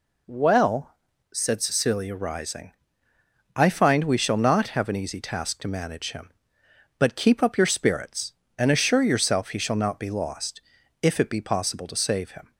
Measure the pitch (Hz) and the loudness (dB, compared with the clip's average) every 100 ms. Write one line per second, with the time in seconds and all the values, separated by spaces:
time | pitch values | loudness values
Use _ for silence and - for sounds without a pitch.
0 | _ _ - 123 151 226 147 117 - _ | _ _ -16 0 4 6 4 0 -8 _
1 | _ _ _ - - 110 - - 123 104 | _ _ _ -6 -2 -2 -2 -2 0 -2
2 | 98 95 92 80 78 - 90 _ _ _ | -4 -6 -6 -6 -8 -12 -14 _ _ _
3 | _ _ _ _ _ - 160 - 160 139 | _ _ _ _ _ 2 2 6 4 4
4 | 160 123 - 110 120 180 - 131 107 101 | 2 0 2 2 4 2 0 -4 -2 -4
5 | 95 95 - 92 82 - 104 95 85 82 | -6 -10 -8 -6 -6 -6 -6 -6 -8 -10
6 | - - - _ _ _ _ _ _ _ | -10 -12 -16 _ _ _ _ _ _ _
7 | 131 - 226 240 240 - 185 - 120 82 | 0 4 2 4 2 2 0 2 0 0
8 | - - - _ _ - 123 143 - 254 | -6 -10 -12 _ _ -2 0 2 2 2
9 | 254 120 - 95 - 104 - 110 104 - | 2 0 2 0 -2 -6 -4 0 -2 -4
10 | 101 104 78 71 - - _ _ _ _ | -6 -4 -6 -6 -12 -12 _ _ _ _
11 | 160 - - 110 - 95 92 90 90 - | 0 2 -2 -2 -2 -2 -2 -8 -8 -6
12 | - 98 90 - - | -2 -2 -4 -14 -20